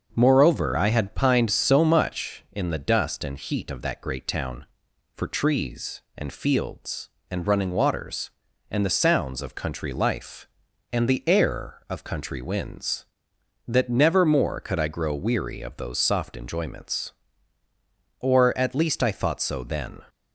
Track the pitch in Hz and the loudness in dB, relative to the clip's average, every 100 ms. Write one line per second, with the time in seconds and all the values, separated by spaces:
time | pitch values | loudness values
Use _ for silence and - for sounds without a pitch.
0 | _ - 123 135 156 113 71 69 101 117 | _ 2 6 6 6 4 -2 0 2 2
1 | 101 - 131 123 113 - - 139 160 160 | 0 0 2 4 2 0 4 4 6 4
2 | 85 - - - _ 104 90 80 67 113 | 2 -6 -10 -12 _ -4 -2 -2 2 2
3 | 76 - 71 69 - 139 - 64 67 - | 2 -4 -6 -6 -6 -6 -6 -6 -6 -6
4 | 78 65 - 82 65 60 - _ _ _ | -6 -6 -4 -4 -4 -6 -14 _ _ _
5 | _ - 85 - 147 139 67 58 - - | _ -6 -4 0 0 2 -2 -6 -10 -12
6 | _ - 71 - 143 127 62 50 - - | _ -8 -8 -4 0 0 0 -8 -10 -10
7 | - _ _ 92 87 101 95 90 139 67 | -12 _ _ -4 0 2 2 2 0 0
8 | - - - _ _ _ _ 107 98 - | -8 -10 -10 _ _ _ _ -2 0 2
9 | 165 156 69 65 69 - 82 73 73 65 | 2 2 0 -6 -8 -6 -6 -4 -6 0
10 | 113 62 - - - _ _ _ _ 120 | 0 -2 -8 -16 -18 _ _ _ _ 0
11 | 120 131 - 202 101 57 55 - _ 92 | 2 2 2 4 2 -2 -10 -16 _ -10
12 | - 80 - 65 67 101 60 50 - - | -6 -6 -4 -6 -4 -4 -4 -8 -6 -6
13 | _ _ _ _ _ _ - 120 123 120 | _ _ _ _ _ _ 0 0 2 4
14 | 156 180 165 147 92 53 - 87 78 80 | 4 6 4 4 2 -2 -2 0 0 0
15 | 78 73 98 117 62 55 58 - 62 62 | -2 0 0 0 -2 -6 -8 -6 -4 0
16 | - 98 - 60 58 82 78 52 - - | 0 0 -2 -10 -6 -4 -4 -8 -8 -8
17 | - _ _ _ _ _ _ _ _ _ | -8 _ _ _ _ _ _ _ _ _
18 | _ _ 135 127 123 - 127 139 165 - | _ _ 2 4 4 2 -2 0 0 2
19 | 120 - 87 76 - 69 62 76 57 50 | 0 0 -2 -2 -4 -4 -4 -4 -6 -12
20 | - _ _ | -20 _ _